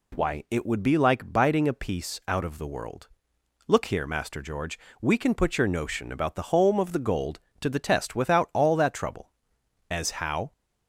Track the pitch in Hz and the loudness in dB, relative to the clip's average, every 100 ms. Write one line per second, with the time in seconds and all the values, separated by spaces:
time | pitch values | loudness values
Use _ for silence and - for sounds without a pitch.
0 | _ - 78 76 - 117 - 110 104 156 | _ -2 -2 -2 -4 -4 0 0 2 4
1 | 131 131 87 85 135 156 151 - - 90 | 4 4 0 2 4 4 2 0 -4 -4
2 | - - - 92 87 76 73 67 57 50 | -4 -10 -4 -2 -2 -6 -8 -8 -10 -14
3 | - _ _ _ _ _ - 226 - 92 | -20 _ _ _ _ _ 2 2 4 -2
4 | 69 78 - 78 69 73 82 - - - | -2 -6 -6 -10 -8 -6 -6 -10 -18 -4
5 | 120 233 269 - 175 - 113 87 76 - | 0 2 2 2 0 2 0 0 -2 -8
6 | 60 76 80 - - 165 190 208 180 170 | -8 -4 -4 -4 0 4 4 4 0 -2
7 | 117 80 69 - _ _ 143 135 - 165 | 0 -2 -2 -8 _ _ -4 -2 0 0
8 | - 113 127 170 156 - 151 160 143 - | 0 -2 2 2 2 2 2 4 0 0
9 | 71 - - _ _ _ _ _ _ 85 | -8 -8 -20 _ _ _ _ _ _ -4
10 | 80 - 78 76 123 _ _ _ | -4 -4 -4 -4 -6 _ _ _